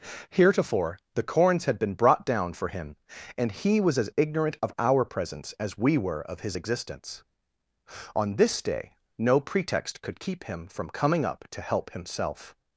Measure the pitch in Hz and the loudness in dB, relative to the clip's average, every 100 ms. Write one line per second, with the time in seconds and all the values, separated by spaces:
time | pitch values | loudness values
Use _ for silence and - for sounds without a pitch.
0 | - - - - 185 190 - 107 82 90 | -14 -16 -4 6 6 6 0 0 0 -4
1 | _ - - 156 180 175 147 107 104 92 | _ -4 0 4 4 4 0 0 -2 4
2 | 120 151 - 113 90 85 90 95 76 73 | 4 6 2 0 -2 -4 -6 -6 -10 -14
3 | _ - - - 117 - 202 214 185 127 | _ -18 -12 -2 -2 0 2 4 4 2
4 | 101 - 156 156 156 - 113 - 117 135 | 0 2 2 0 -2 -2 -6 0 2 4
5 | 117 - 87 73 - - 104 95 123 156 | 2 -2 -6 -8 -14 -8 -8 0 2 2
6 | 92 76 73 87 107 87 78 117 - 69 | 0 -4 -6 -8 -6 -6 -4 -4 -6 -12
7 | - - _ _ _ _ _ _ _ - | -14 -18 _ _ _ _ _ _ _ -18
8 | - - 104 104 233 - - 65 - _ | -6 -2 -2 4 2 2 -2 -4 -6 _
9 | _ - 117 135 - 196 - 87 - - | _ -2 4 4 4 -2 0 -2 -4 -10
10 | - 92 - 180 - 85 85 - 85 - | -10 -8 -8 -8 -8 -10 -8 -8 -8 0
11 | 143 170 107 67 - - - 104 - 92 | 2 2 0 -4 -12 -12 -2 -2 -2 -12
12 | 87 - 87 73 - _ _ | -10 -4 -4 -6 -16 _ _